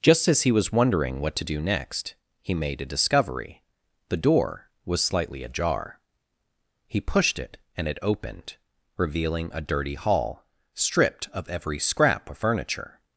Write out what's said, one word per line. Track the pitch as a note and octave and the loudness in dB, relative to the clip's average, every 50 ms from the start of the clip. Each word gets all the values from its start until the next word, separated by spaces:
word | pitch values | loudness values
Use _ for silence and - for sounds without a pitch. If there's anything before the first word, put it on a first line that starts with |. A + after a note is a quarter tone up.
Just | - D#3+ E3 - - | 8 6 6 6 4
as | - D3+ - | 2 2 4
he | - B2+ | 4 4
was | A#2 G#2+ F#2+ - | 4 4 2 2
wondering | G#2 A2+ B2 C3 G2+ D#2+ C#2+ B1+ C2 C2+ | 2 2 4 4 4 2 0 0 -2 -2
what | D2 D#2 - | -4 -2 -2
to | - D#2 | -4 -4
do | D2+ D2+ D2 | -4 -4 -2
next | D#2 F#2 G#2 C#2+ B1+ _ - - - - - _ _ _ _ _ | 0 0 -2 -2 -4 _ -10 -10 -10 -10 -14 _ _ _ _ _
he | _ - F#2 | _ -4 -2
made | E2 D#2 D2 C#2+ C#2 | -2 -2 -4 -4 -6
a | C#2 | -6
discovery, | C2 C#2 C#2+ - - - C#3+ A#2+ - B1+ B1 A1+ - - _ _ _ _ _ _ _ _ _ _ | -6 -2 -2 0 2 4 2 2 2 -4 -8 -8 -10 -16 _ _ _ _ _ _ _ _ _ _
the | _ F#2+ | _ -4
door | E2 D#2 C#3 D#3+ C3 C2+ - - - - _ _ _ _ | 2 4 4 4 4 2 0 -4 -12 -18 _ _ _ _
was | F2 F2 E2+ | -2 -2 0
slightly | - - - F2+ E2 - - C2+ B1+ | 0 0 0 -2 -2 -2 -6 -10 -10
ajar. | - - - E2+ E2+ C#2 G#1 - - - _ _ _ _ _ _ _ _ _ _ _ _ _ _ _ _ _ _ | -8 -4 -2 0 0 0 -2 -4 -10 -14 _ _ _ _ _ _ _ _ _ _ _ _ _ _ _ _ _ _
He | _ - G2+ | _ -4 -2
pushed | - - - G3+ - - - | -2 2 2 2 2 2 -2
it | - C2 - - - _ _ _ | -4 -8 -10 -12 -20 _ _ _
and | - E2+ | -6 -4
it | D2+ D2 - | -4 -4 -2
opened, | - G2+ G#2+ - - G#1+ G#1 G1+ _ - - _ _ _ _ _ _ _ _ | 0 -2 -2 -2 -4 -10 -12 -12 _ -18 -20 _ _ _ _ _ _ _ _
revealing | - F2+ D#2 D2 E2 D#2+ D#2+ E2 E2 E2 - | -2 -2 0 0 0 0 0 0 -2 -4 -4
a | - D#2+ | -6 -8
dirty | D2+ - D#2 C#2+ C#2+ C#2+ C#2+ | -4 -2 -2 -2 -2 -4 -6
hall, | C#2+ - A2 G2 D#2 A1+ A1 - - _ _ _ _ _ _ _ | -4 0 2 2 2 0 -4 -8 -12 _ _ _ _ _ _ _
stripped | - - - - F3+ C3+ - - - - - - | -4 -4 0 4 4 2 2 2 -6 -12 -8 -8
of | F#2+ F2 - | -8 -6 -6
every | F2 F2 - D#2 D2+ D2 | -8 -6 -4 -6 -6 -4
scrap | - - - - D#3 C3+ E2 - _ - | -4 -4 2 4 4 4 4 0 _ -14
of | D2+ | -8
furniture. | - - A2 A#2 F#2 - - - - - - - _ _ _ _ | -2 0 0 0 0 -2 -4 -6 -8 -8 -14 -16 _ _ _ _